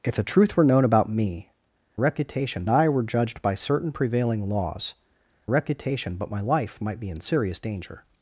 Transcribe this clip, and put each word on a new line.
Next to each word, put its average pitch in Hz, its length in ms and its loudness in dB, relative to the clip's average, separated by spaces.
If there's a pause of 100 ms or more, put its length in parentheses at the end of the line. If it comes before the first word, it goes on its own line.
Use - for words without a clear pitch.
If - 140 -2
the 107 80 0
truth 196 320 4
were 165 80 6
known 131 200 6
about 110 260 4
me, 104 400 -4 (440)
reputation 135 760 -2
I 151 200 4
were 135 140 2
judged 117 380 -2
by 98 140 0
certain 143 380 -2
prevailing 117 560 0
laws, 101 460 -4 (500)
reputation 135 680 -2
but 95 160 -8
my 101 100 -4
life 120 400 -2
might 104 200 -6
be 101 80 -8
in 82 100 -8
serious 101 400 -2
danger. - 460 -10 (160)